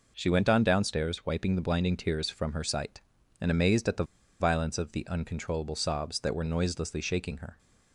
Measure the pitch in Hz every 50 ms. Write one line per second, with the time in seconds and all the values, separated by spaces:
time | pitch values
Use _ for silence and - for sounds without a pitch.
0 | _ _ _ - - 92 87 92 98 - 113 117 113 92 90 98 101 - - 80
1 | 78 80 85 - _ - 80 82 - 92 95 92 82 85 85 85 90 90 90 85
2 | - 87 80 78 76 - - - 85 78 73 78 76 - - 73 71 - _ -
3 | _ _ _ _ _ _ _ _ - 87 82 82 87 92 107 117 - 104 - -
4 | 87 - _ _ _ _ _ _ 90 85 82 80 80 80 - - 85 78 - 76
5 | - - 92 85 78 - 90 78 - - 82 80 80 76 78 - - 85 78 73
6 | 76 80 - - - 73 - 82 82 80 82 85 90 90 87 - 95 - - 78
7 | - - 90 90 - - 76 76 - - - _ _ _ _ _ _ _